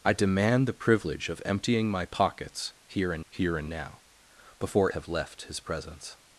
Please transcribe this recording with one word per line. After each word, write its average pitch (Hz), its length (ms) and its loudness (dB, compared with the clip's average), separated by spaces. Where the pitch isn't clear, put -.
I 104 100 4
demand 104 540 4
the 113 60 -2
privilege - 560 2
of 101 160 -8
emptying 110 440 0
my 92 160 -2
pockets - 680 -2
here 92 260 -2
and 80 160 -6
here 85 280 0
and 76 120 -6
now, 80 320 -10
before 95 320 2
have - 180 -8
left 82 340 -6
his - 180 -12
presence. 80 580 -10